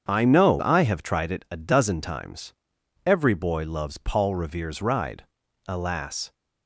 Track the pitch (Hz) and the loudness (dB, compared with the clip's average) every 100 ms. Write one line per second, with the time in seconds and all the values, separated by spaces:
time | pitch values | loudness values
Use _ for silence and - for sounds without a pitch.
0 | - 101 120 151 190 82 - 170 139 87 | -2 2 6 8 6 4 2 2 2 -2
1 | - 85 82 90 _ 82 80 131 104 82 | -2 -4 -2 -6 _ -12 2 2 2 -4
2 | 78 67 50 - - _ _ _ _ _ | -4 -10 -10 -14 -16 _ _ _ _ _
3 | 180 190 143 92 87 80 78 80 76 - | 0 4 4 2 0 -2 -4 -4 -6 -6
4 | - 107 101 92 80 85 82 76 104 131 | -2 0 0 0 -4 -6 -8 -4 -2 -2
5 | 71 50 _ _ _ _ - 90 87 85 | -4 -10 _ _ _ _ -8 -6 -4 -4
6 | 71 - - _ _ _ | -6 -10 -12 _ _ _